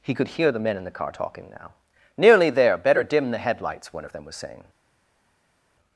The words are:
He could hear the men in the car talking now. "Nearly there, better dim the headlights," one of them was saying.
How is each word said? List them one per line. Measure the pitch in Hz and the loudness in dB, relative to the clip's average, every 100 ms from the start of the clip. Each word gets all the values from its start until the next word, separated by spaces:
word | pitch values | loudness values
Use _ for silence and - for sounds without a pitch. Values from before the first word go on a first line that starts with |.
He | - | -6
could | 120 123 | -4 -4
hear | - 160 | 0 0
the | 113 | 0
men | 110 98 | -4 -4
in | |
the | 92 | -10
car | - 73 | -10 -10
talking | - - - 90 | -8 -10 -10 -20
now. | - - _ _ _ _ - | -20 -20 _ _ _ _ 4
"Nearly | 196 214 165 | 6 6 4
there, | 127 120 87 | 4 2 2
better | 131 147 | 2 0
dim | - 151 131 | 2 0 0
the | 113 | -4
headlights," | 117 110 85 85 - | -4 -4 -6 -10 -14
one | 82 | -14
of | 76 | -12
them | 80 73 | -16 -16
was | - | -16
saying. | 71 58 50 _ _ _ _ _ _ _ _ _ _ _ _ | -16 -16 -20 _ _ _ _ _ _ _ _ _ _ _ _